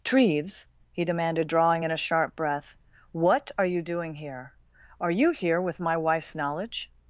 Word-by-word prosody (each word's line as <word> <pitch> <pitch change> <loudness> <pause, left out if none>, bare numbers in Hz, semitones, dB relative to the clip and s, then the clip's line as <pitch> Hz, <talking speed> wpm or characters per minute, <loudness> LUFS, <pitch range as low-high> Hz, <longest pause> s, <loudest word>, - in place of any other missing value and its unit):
Treves," 200 - +2 0.3
he 175 - -2
demanded, 165 -2 0
drawing 165 +1 +3
in 160 - -1
a 160 - -1
sharp 160 0 +1
breath, 145 -2 -4 0.4
"what 175 - +3
are 195 - +3
you 180 -1 0
doing 170 -1 -5
here? 140 -3 -12 0.5
Are 175 - -1
you 275 - +4
here 175 - 0
with 180 -1 -4
my 165 -1 0
wife's 160 0 +2
knowledge?" 150 - -4
165 Hz, 170 wpm, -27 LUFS, 160-175 Hz, 0.5 s, you